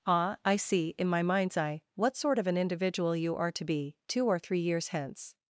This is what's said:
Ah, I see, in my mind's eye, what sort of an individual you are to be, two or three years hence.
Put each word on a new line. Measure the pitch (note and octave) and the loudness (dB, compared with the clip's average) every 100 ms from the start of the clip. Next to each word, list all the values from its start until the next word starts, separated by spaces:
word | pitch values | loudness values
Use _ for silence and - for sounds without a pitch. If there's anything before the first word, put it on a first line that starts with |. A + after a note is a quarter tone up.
| - | 2
Ah, | F3 F3 - | 2 2 0
I | G3 | 0
see, | G3+ - F#3+ D#3+ - | 2 2 0 0 -2
in | F3+ | 0
my | E3+ | 2
mind's | F3 G3 F#3 F3 | 2 2 0 -2
eye, | D3+ D3+ _ | -2 -6 _
what | - A#3 - | -2 -2 0
sort | D4 B3+ | 0 2
of | F#3 | 2
an | F3+ | 0
individual | F3+ E3+ F#3 F3+ E3+ | 0 0 -2 0 0
you | E3 E3 | 0 -2
are | E3 E3+ | -2 -2
to | - | -4
be, | D#3+ D3+ C#3+ - - | -2 -2 -2 -10 -6
two | B3 | 0
or | B3 F3 | 2 0
three | - F3+ | 0 0
years | E3+ E3+ - | 2 0 -2
hence. | D#3+ C#3 - - _ _ | -4 -6 -10 -16 _ _